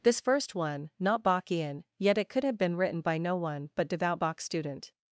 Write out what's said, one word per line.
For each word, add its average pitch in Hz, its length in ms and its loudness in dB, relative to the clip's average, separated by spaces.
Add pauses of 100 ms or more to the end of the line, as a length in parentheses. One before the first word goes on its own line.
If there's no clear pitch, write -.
This 233 160 4
first 269 360 0
one 151 420 -2
not 208 240 2
Bach 185 300 2
ian, 151 320 -4 (160)
yet 202 180 4
it 208 100 -2
could 262 160 -2
have 269 140 -2
been 175 180 2
written 170 260 0
by 165 180 0
no 175 160 0
one 147 400 -4
but 170 120 0
devout 175 320 -2
Bach 160 240 -2
student. 143 520 -6 (200)